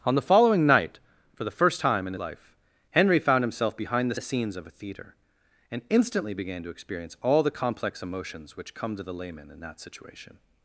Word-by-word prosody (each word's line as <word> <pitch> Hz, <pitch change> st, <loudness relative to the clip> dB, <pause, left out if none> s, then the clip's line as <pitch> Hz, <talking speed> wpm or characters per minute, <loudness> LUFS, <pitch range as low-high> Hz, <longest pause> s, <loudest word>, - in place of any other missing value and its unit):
On 125 Hz, +1 st, +1 dB
the 140 Hz, -, +2 dB
following 205 Hz, -2 st, +6 dB
night, 140 Hz, -2 st, +5 dB, 0.4 s
for -, -, -8 dB
the -, -, -5 dB
first -, -, +2 dB
time 95 Hz, -, 0 dB
in 95 Hz, -, -7 dB
life, -, -, -11 dB, 0.4 s
Henry 180 Hz, 0 st, +5 dB
found 130 Hz, -3 st, +3 dB
himself 115 Hz, -2 st, -3 dB
behind 120 Hz, +3 st, -2 dB
the 120 Hz, -, -4 dB
the -, -, -8 dB
scenes 115 Hz, -7 st, -4 dB
of 85 Hz, -2 st, -12 dB
a 85 Hz, -, -23 dB
theatre, 100 Hz, -2 st, -14 dB, 0.6 s
and 120 Hz, 0 st, -7 dB
instantly 225 Hz, -, +1 dB
began 95 Hz, -3 st, -8 dB
to 85 Hz, -, -10 dB
experience 85 Hz, 0 st, -11 dB
all 145 Hz, +5 st, +4 dB
the 150 Hz, -, -3 dB
complex 110 Hz, -4 st, -4 dB
emotions 90 Hz, -4 st, -10 dB
which -, -, -13 dB
come 110 Hz, -3 st, -7 dB
to 100 Hz, -, -9 dB
the 90 Hz, 0 st, -10 dB
layman 85 Hz, -5 st, -12 dB
in -, -, -20 dB
that -, -, -14 dB
situation. -, -, -17 dB
110 Hz, 210 wpm, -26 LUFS, 90-140 Hz, 0.6 s, following